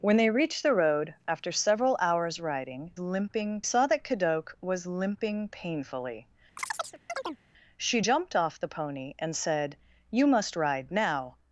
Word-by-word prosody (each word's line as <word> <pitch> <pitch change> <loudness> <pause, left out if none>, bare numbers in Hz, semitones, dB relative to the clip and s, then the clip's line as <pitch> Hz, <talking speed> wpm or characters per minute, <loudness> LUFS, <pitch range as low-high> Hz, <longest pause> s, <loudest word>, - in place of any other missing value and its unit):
When 210 +2 +6
they 225 -1 +6
reached 300 +8 +2
the 295 -3 +6
road 155 -3 +3
after 165 +1 -2
several 220 +9 +4
hours 170 -1 +2
riding, 140 -1 -6
limping 205 +3 -3
saw 250 +5 +4
that 305 -2 +2
Kadok 170 - 0
was 180 0 -3
limping 205 +3 -3
painfully. 130 - -7 1.5
She 235 -2 +2
jumped 270 - +2
off 160 -3 +1
the 175 - -3
pony 140 -3 -7
and 160 0 -4
said," 150 -2 -1 0.3
You 270 +6 +5
must 225 -9 +3
ride 140 -3 -1
now. 145 -12 0
180 Hz, 140 wpm, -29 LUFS, 150-215 Hz, 1.5 s, When